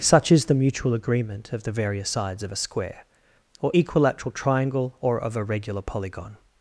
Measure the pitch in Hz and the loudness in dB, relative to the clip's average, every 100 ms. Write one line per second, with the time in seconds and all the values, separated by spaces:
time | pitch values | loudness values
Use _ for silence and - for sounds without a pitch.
0 | - 160 - 165 - 135 135 - 131 117 | 6 4 8 4 6 2 2 0 -2 -2
1 | 117 120 110 101 - 113 110 110 104 101 | 0 -2 -2 -8 -8 -8 -4 -2 -2 -4
2 | 95 123 98 92 101 98 - - 90 - | -4 -4 -4 -6 -8 -8 -6 -6 -6 -10
3 | _ _ _ _ _ _ 143 175 - 160 | _ _ _ _ _ _ 2 2 4 4
4 | 139 - 131 - 143 131 135 135 127 _ | 2 2 -8 -2 0 2 0 -2 -4 _
5 | 131 117 113 113 104 107 101 101 - 107 | -2 0 -2 -4 -2 -4 -4 -6 -6 -6
6 | 95 90 95 104 _ _ | -6 -10 -14 -18 _ _